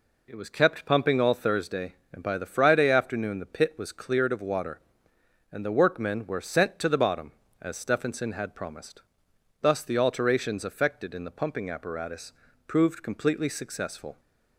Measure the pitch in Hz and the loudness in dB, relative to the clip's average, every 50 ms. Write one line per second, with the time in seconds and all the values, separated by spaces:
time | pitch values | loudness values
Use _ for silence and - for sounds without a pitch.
0 | _ _ _ _ _ - - 107 98 - - - 147 160 - - - - 143 143 | _ _ _ _ _ -16 -14 -12 -12 -12 2 4 4 4 4 -2 0 2 2 4
1 | 139 151 139 127 120 120 120 - - 110 104 104 90 - - 92 92 90 - _ | 4 4 4 6 4 4 4 4 2 2 2 2 0 -2 -6 -6 -6 -8 -12 _
2 | _ _ - 95 92 104 98 92 92 - - - 135 147 160 156 147 139 131 131 | _ _ -16 -8 -4 -4 -4 -4 -6 -4 0 4 6 6 6 6 6 6 6 4
3 | 123 - 127 113 110 107 101 95 90 - - - 156 156 - - 101 - - - | 4 2 -4 -4 -2 -2 -4 -6 -8 -10 0 0 0 0 0 -8 -10 -10 -10 -16
4 | - - 127 127 127 123 123 104 101 98 98 95 87 82 78 - _ _ _ _ | -4 0 2 2 2 2 0 -4 -2 -2 -2 -2 -2 -4 -10 -12 _ _ _ _
5 | _ _ _ _ _ _ _ _ _ _ - 107 101 104 107 127 175 180 180 - | _ _ _ _ _ _ _ _ _ _ -10 -6 -4 0 4 4 4 4 2 0
6 | 110 104 104 113 110 92 95 90 - - - 165 190 196 - _ - 160 151 135 | -2 -2 -2 -2 -4 -6 -6 -6 -6 0 2 2 2 2 0 _ 0 0 2 4
7 | 127 101 87 80 78 73 _ _ _ _ _ _ - 87 82 - - - 123 120 | 2 2 2 -2 -8 -16 _ _ _ _ _ _ -10 -10 -10 -8 -2 -2 -2 0
8 | - 123 113 - 120 113 101 104 104 101 _ - 98 82 78 76 - - - - | 0 -8 -6 -6 -8 -8 -6 -8 -10 -10 _ -10 -10 -10 -10 -14 -18 -20 -20 -20
9 | _ _ _ _ _ _ _ _ _ _ _ _ - 147 151 - - - 120 120 | _ _ _ _ _ _ _ _ _ _ _ _ 0 0 0 0 -4 -2 2 2
10 | 127 127 - - 123 123 127 123 - 120 110 98 - 95 - - 139 143 - _ | 2 2 2 2 2 2 2 2 0 -2 -4 -4 -6 -8 -2 0 0 0 0 _
11 | 104 87 90 90 87 85 - - 147 127 - 123 101 90 85 80 - 87 82 82 | -12 -10 -8 -8 -10 -10 -6 -4 -6 -4 -4 -6 -6 -6 -8 -8 -8 -8 -6 -6
12 | 82 82 85 85 - - _ _ _ _ _ _ _ - - 156 165 165 160 - | -6 -8 -8 -12 -14 -18 _ _ _ _ _ _ _ -2 2 2 2 2 2 -4
13 | - 117 101 - - 151 156 - 156 143 - - 131 - - - 98 85 - - | -10 -10 -8 -2 -2 -2 0 0 -4 -6 -6 -8 -10 -10 -6 -6 -6 -6 -6 -12
14 | - 76 73 _ _ _ _ _ _ _ _ | -14 -14 -14 _ _ _ _ _ _ _ _